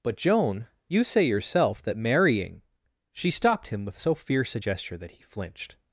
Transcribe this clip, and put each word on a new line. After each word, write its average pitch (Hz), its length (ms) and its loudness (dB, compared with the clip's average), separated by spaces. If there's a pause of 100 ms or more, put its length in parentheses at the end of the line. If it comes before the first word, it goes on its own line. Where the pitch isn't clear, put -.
"But, 113 140 -4
Joan, 135 500 0 (200)
you 202 160 2
say 208 220 4
yourself 107 580 0
that - 140 -4
marrying" 113 640 2 (520)
She - 160 -2
stopped 226 380 0
him 101 180 -6
with 101 120 -10
so 160 180 0
fierce 135 400 -2
a 117 40 -4
gesture 95 420 -6
that 85 140 -14
he - 100 -20
flinched. - 540 -12 (160)